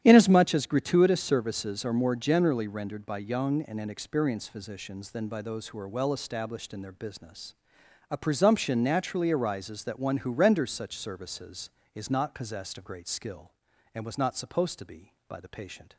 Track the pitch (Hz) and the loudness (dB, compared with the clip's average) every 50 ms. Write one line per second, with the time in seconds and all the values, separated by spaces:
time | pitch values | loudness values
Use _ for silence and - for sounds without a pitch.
0 | _ 233 233 233 202 190 190 180 175 - - 151 131 - - 139 - - - 175 | _ 12 12 12 12 10 8 8 8 6 2 -2 0 2 0 0 2 4 6 6
1 | 180 185 185 160 - - 143 127 107 113 107 - - 107 101 - - 123 117 120 | 6 6 4 0 0 0 0 0 0 -2 -6 -4 -6 -6 -6 -4 -4 -2 -2 0
2 | 127 127 123 120 - 143 160 175 175 165 135 117 110 104 101 104 104 98 104 107 | 0 0 -2 -2 0 0 2 4 4 2 2 0 -2 -4 -6 -6 -8 -6 -8 -10
3 | 104 - 104 101 101 104 120 123 135 139 143 151 151 - 107 110 107 104 101 - | -8 -8 -8 -8 -6 -4 -4 -2 -2 -2 -2 -2 -4 -6 -8 -8 -8 -8 -8 -10
4 | - - - 151 156 139 117 104 - - - 110 95 110 101 95 - - 98 95 | -12 -4 -2 0 0 0 -2 -4 -8 -12 -14 -14 -12 -12 -12 -12 -12 -12 -12 -12
5 | 98 - - 117 110 104 113 110 104 113 110 110 107 - - 107 98 98 101 123 | -12 -10 -8 -8 -6 -6 -6 -8 -8 -8 -8 -8 -10 -10 -12 -10 -10 -8 -4 -2
6 | 135 143 143 135 - - 120 113 110 110 117 110 - - - 101 95 95 95 _ | -2 -2 -2 -4 -6 -8 -6 -6 -6 -6 -8 -12 -12 -12 -12 -12 -12 -12 -12 _
7 | 117 107 98 - - 78 - - - - _ _ _ _ _ _ _ _ - _ | -10 -10 -10 -12 -20 -20 -18 -18 -18 -18 _ _ _ _ _ _ _ _ -20 _
8 | _ _ 151 - - 156 147 127 185 208 226 - - - 131 117 120 135 156 185 | _ _ -8 -4 -2 -2 2 6 6 6 6 4 2 0 0 2 2 2 0 0
9 | - - - 185 170 170 160 139 120 107 101 98 92 - 107 101 - 123 110 131 | -2 -2 -4 -2 0 2 2 2 0 -2 -2 -4 -8 -12 -14 -10 -8 -10 -8 -4
10 | 131 135 135 131 - 131 120 127 180 220 214 170 131 - - - 113 - - - | -2 -2 -2 -2 -2 -4 2 4 6 6 6 4 0 -4 -6 -10 -10 -10 -10 -10
11 | - 113 95 92 92 85 - - 90 87 87 - - - _ _ _ _ _ 104 | -10 -10 -10 -10 -12 -12 -12 -14 -14 -14 -14 -16 -16 -16 _ _ _ _ _ -12
12 | 104 - 135 131 147 143 _ - 127 107 110 98 98 - - 98 92 - 95 87 | -4 -2 -2 -2 -2 -4 _ -10 -10 -8 -8 -10 -10 -10 -14 -14 -12 -12 -14 -12
13 | - - - - - 113 92 80 80 - _ _ _ _ _ _ _ _ _ 113 | -10 -10 -10 -8 -8 -12 -12 -12 -18 -20 _ _ _ _ _ _ _ _ _ -10
14 | 110 117 104 - 135 127 - - - - - 175 180 170 - - 95 80 87 80 | -10 -8 -2 -2 -2 -2 -2 -6 -12 -2 0 0 0 0 -4 -12 -14 -16 -16 -20
15 | 98 _ _ _ _ _ - 87 90 - - - 101 90 - - - - - | -20 _ _ _ _ _ -14 -14 -14 -14 -12 -12 -12 -12 -14 -18 -18 -20 -20